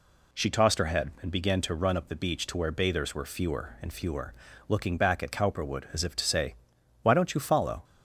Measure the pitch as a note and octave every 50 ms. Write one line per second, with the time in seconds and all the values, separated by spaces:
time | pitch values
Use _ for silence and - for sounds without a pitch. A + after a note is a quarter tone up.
0 | _ _ _ _ _ _ _ - - G#2 - A2+ A2 G#2+ - - F#2 D#2 E2 D#2+
1 | C2+ C#2+ - - - F2 E2 F#2 F2 G2 F#2+ F#2 - - F2 D#2+ F#2 F#2 F#2 F2
2 | D#2+ - E2 D2+ - F2+ E2 - - - - F2+ E2 D#2 D#2 - F#2+ F#2 E2+ E2
3 | C#2+ - - D2+ C#2 - - - F2+ E2+ C#2+ A#1+ - - - - - E2 - -
4 | - F2 D2 C#2 B1+ - - - - - - - - - G#2+ G#2 - F#2+ F2 E2
5 | G2+ F#2 F2 - - - - - G#2 G2 - - D#2 C#2 C#2 C2+ - - - E2
6 | E2+ E2+ - - - - - E2 C#2 C2 - - - _ _ _ _ _ _ _
7 | _ A2+ B2 F3 F3+ - - D#3 - - D#3 C#3+ F#2+ C2 A1+ - - _ _ _